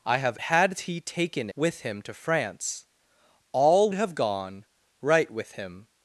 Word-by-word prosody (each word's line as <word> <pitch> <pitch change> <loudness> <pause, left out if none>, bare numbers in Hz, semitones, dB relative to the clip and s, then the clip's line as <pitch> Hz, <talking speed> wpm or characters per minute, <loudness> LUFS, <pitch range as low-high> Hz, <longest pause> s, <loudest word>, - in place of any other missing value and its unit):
I 120 - +3
have 125 -4 -1
had 180 +3 +3
he 170 -1 -7
taken 170 - -3
with 165 +3 -1
him 105 -1 -7
to 115 - -13
France 145 - -3 0.7
all 185 +8 +6
have 195 -5 -2
gone 95 -2 -4 0.3
right 160 +3 +4
with 110 - -9
him. 95 +2 -13
145 Hz, 150 wpm, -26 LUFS, 105-170 Hz, 0.7 s, all